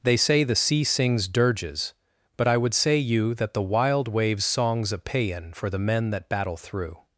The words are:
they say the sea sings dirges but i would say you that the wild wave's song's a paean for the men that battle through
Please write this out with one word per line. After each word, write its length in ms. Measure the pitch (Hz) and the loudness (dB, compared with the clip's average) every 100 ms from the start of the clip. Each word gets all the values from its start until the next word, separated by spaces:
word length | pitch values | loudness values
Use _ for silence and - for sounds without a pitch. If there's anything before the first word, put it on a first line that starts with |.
they 140 | 123 120 | 4 2
say 260 | - 151 | 4 2
the 120 | 135 | 2
sea 280 | 113 - 151 | 0 2 0
sings 440 | 147 - 127 120 92 | 0 2 2 2 0
dirges 640 | 120 123 117 82 73 - _ _ _ _ - | 2 2 2 -6 -8 -10 _ _ _ _ -2
but 100 | 120 | 2
i 100 | 120 | 2
would 160 | 120 | 2
say 240 | - 151 151 | 0 2 0
you 380 | 127 113 110 | 2 0 0
that 180 | 117 107 | -2 -4
the 80 | 104 | -2
wild 460 | 95 107 135 143 120 | 0 2 2 0 0
wave's 380 | 110 110 104 | 0 0 0
song's 460 | - - 117 117 104 | -2 0 0 0 -2
a 60 | 98 | -6
paean 560 | - 135 107 87 85 | -4 -2 -2 -4 -10
for 180 | - 104 | -6 -4
the 100 | 95 | -2
men 320 | 104 113 113 | 0 0 0
that 180 | 101 - | -4 -4
battle 280 | 101 95 82 | -4 -4 -6
through 420 | - 101 82 85 _ | -8 -8 -8 -10 _